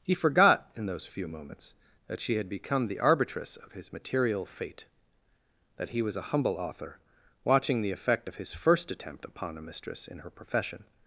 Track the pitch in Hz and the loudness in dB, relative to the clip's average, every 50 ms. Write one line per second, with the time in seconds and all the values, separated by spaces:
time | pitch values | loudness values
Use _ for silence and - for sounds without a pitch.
0 | _ - 185 - - 156 135 165 196 190 135 - - - _ 120 107 98 90 78 | _ 0 0 2 2 4 6 8 8 8 8 6 2 -12 _ -4 -4 -4 -4 -4
1 | - - - 98 90 80 80 78 73 71 - - - - - _ _ _ _ _ | -8 -8 -6 -6 -6 -6 -6 -10 -10 -12 -14 -14 -16 -18 -18 _ _ _ _ _
2 | _ - - - - - 117 107 104 92 101 92 - - 143 135 123 101 101 - | _ -8 -8 -6 -2 -2 -2 -2 -2 -4 -8 -8 -4 -2 0 0 0 0 -2 2
3 | 104 139 165 147 123 - - - 73 - - - - - - 98 87 - - - | 4 4 6 4 2 -2 -2 -8 -8 -8 -12 -16 -16 -14 -14 -14 -12 -10 -12 -10
4 | - - - 131 127 117 104 98 87 - - - 92 80 - - - _ _ _ | -6 -2 0 2 2 2 0 0 -4 -6 -8 -10 -10 -10 -10 -16 -20 _ _ _
5 | _ _ _ _ _ _ _ _ _ _ _ _ _ _ _ - - - - 117 | _ _ _ _ _ _ _ _ _ _ _ _ _ _ _ -8 -8 -4 -2 -2
6 | 113 107 95 95 - - - 147 131 107 90 87 90 82 - - - 73 - - | -2 -2 -4 -6 -4 0 0 2 2 2 0 -2 -4 -6 -6 -8 -12 -12 -12 -18
7 | _ _ _ _ _ _ _ _ _ 120 131 135 - - 131 117 107 98 92 - | _ _ _ _ _ _ _ _ _ 4 4 4 4 2 0 2 0 -2 -2 -2
8 | - - 120 - - - - - 95 - - - - 160 170 160 - - - - | 2 0 0 2 0 -10 -10 -10 -12 -10 -12 2 4 4 4 4 2 -6 -8 -8
9 | - - 73 - - - - - 95 85 80 80 80 82 - - - - - - | -8 -12 -12 -12 -14 -14 -8 -8 -6 -6 -6 -8 -10 -10 -12 -10 -8 -8 -10 -10
10 | - - - - - 87 _ - - _ - 113 107 - - 101 104 _ _ _ | -10 -12 -12 -12 -12 -14 _ -16 -8 _ -2 -2 0 -2 -10 -12 -18 _ _ _
11 | _ | _